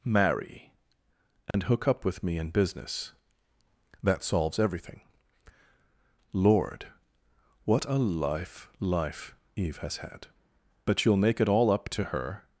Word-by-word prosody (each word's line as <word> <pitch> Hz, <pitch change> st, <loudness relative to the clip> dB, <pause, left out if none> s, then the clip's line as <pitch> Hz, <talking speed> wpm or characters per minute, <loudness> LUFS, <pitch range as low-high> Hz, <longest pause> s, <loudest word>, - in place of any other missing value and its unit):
Marry, 100 Hz, -6 st, +1 dB, 0.7 s
and 100 Hz, -1 st, -1 dB
hook 120 Hz, +7 st, +1 dB
up 135 Hz, -, +3 dB
with 95 Hz, +2 st, -3 dB
me 85 Hz, -2 st, -2 dB
in 80 Hz, 0 st, -5 dB
business. 95 Hz, +1 st, -1 dB, 0.9 s
That -, -, +2 dB
solves 80 Hz, 0 st, 0 dB
everything... 105 Hz, -6 st, -2 dB, 1.3 s
Lord! 100 Hz, +1 st, +3 dB, 0.8 s
what 110 Hz, +6 st, +3 dB
a 135 Hz, -1 st, 0 dB
life 80 Hz, -, -2 dB
life 85 Hz, -6 st, -3 dB, 0.2 s
Eve 85 Hz, -7 st, -4 dB
has -, -, -5 dB
had! -, -, -13 dB, 0.6 s
But -, -, +2 dB
you'll 105 Hz, -, +6 dB
make 110 Hz, +4 st, +3 dB
it 110 Hz, -, +4 dB
all 110 Hz, +3 st, +5 dB
up 100 Hz, +1 st, +1 dB
to -, -, -2 dB
her -, -, -6 dB
100 Hz, 130 wpm, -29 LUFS, 85-110 Hz, 1.3 s, you'll